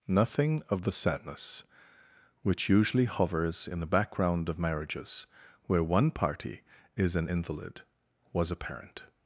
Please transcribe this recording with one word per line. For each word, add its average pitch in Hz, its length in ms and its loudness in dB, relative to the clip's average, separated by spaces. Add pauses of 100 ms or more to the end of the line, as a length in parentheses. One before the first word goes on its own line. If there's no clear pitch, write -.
Nothing 143 600 2
of 95 120 0
the 101 100 0
sadness - 720 -4 (800)
which - 280 0
usually 107 360 6
hovers 82 640 -2
in 85 120 -6
the 85 60 -4
background 87 640 0
of 82 100 -4
marriages 78 680 -4 (400)
where 85 180 2
one 95 260 2
party - 520 -4 (340)
is 92 200 2
an 82 120 0
invalid - 560 -4 (500)
was 85 200 0
apparent. - 540 -10 (220)